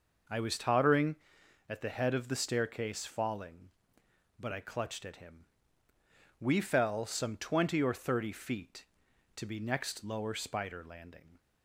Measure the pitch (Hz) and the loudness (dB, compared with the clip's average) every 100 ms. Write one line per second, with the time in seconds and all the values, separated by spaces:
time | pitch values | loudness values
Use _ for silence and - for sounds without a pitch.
0 | _ _ _ 113 113 - - 120 143 143 | _ _ _ -2 -2 -2 4 6 8 6
1 | 151 151 _ - - _ - 110 107 110 | 4 -2 _ -20 -20 _ -12 -6 -6 0
2 | 127 131 120 127 - 120 113 - 110 104 | 2 2 0 -2 0 0 0 -2 -6 -6
3 | - - 110 107 87 85 95 _ _ _ | -6 0 0 -2 -8 -14 -20 _ _ _
4 | _ _ _ - 117 98 - - 107 - | _ _ _ -8 -6 -6 -6 -4 -4 -6
5 | 95 - 82 82 85 _ _ _ _ _ | -12 -14 -18 -20 -20 _ _ _ _ _
6 | _ _ - _ 117 180 196 135 113 107 | _ _ -20 _ 2 2 4 4 4 0
7 | 113 - 120 107 - 160 170 160 135 117 | -4 -2 -2 -4 0 2 4 4 2 0
8 | - 120 110 - - 113 - - - _ | 0 0 0 -8 -4 -4 -4 -18 -20 _
9 | _ _ _ - 107 110 110 135 - - | _ _ _ -12 -8 -4 0 0 -2 -8
10 | 107 110 107 107 - 107 98 87 82 85 | -6 -2 -2 -4 -2 -2 -2 -8 -12 -14
11 | 85 78 78 87 _ _ | -16 -18 -20 -20 _ _